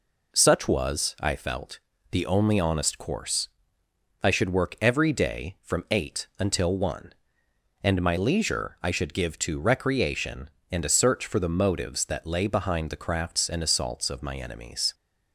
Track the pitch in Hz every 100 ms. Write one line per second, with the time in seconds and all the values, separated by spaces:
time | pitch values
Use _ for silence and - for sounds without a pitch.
0 | _ _ _ - - 160 - 73 65 73
1 | - - 76 69 - 64 76 - _ _
2 | _ 92 - 95 107 104 82 78 - -
3 | - 57 - - - _ _ _ _ _
4 | _ _ 101 - 92 90 87 - 113 127
5 | 160 123 73 58 73 - - 87 - 104
6 | 73 - - _ 98 - 87 95 92 -
7 | - _ _ _ _ _ _ _ 101 95
8 | 90 85 104 202 - 58 50 - 87 87
9 | 78 98 85 - - 71 92 131 - 135
10 | 80 69 - 62 - _ _ 90 76 -
11 | 123 - - 107 87 87 98 78 62 -
12 | - 76 - 85 101 104 92 82 78 -
13 | - 82 82 - - 85 80 - 64 60
14 | - 67 71 67 60 57 58 - - -
15 | _ _ _